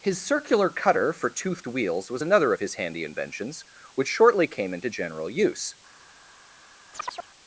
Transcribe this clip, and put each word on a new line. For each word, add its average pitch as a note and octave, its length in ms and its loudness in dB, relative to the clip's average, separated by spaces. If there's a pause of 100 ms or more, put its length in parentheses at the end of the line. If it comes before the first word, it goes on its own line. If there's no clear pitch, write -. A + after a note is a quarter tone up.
His F#3+ 180 -2
circular B3 500 2
cutter D#3 440 2
for - 160 -2
toothed - 380 -4
wheels G2+ 440 -2
was B2 140 -4
another D#3 320 4
of F#2+ 80 2
his F#2+ 160 -4
handy E2 300 -4
inventions, D2+ 600 -8 (300)
which C3+ 140 0
shortly G#3+ 360 6
came G2 280 -4
into F2+ 160 -6
general E2 420 -6
use. - 460 -2 (1700)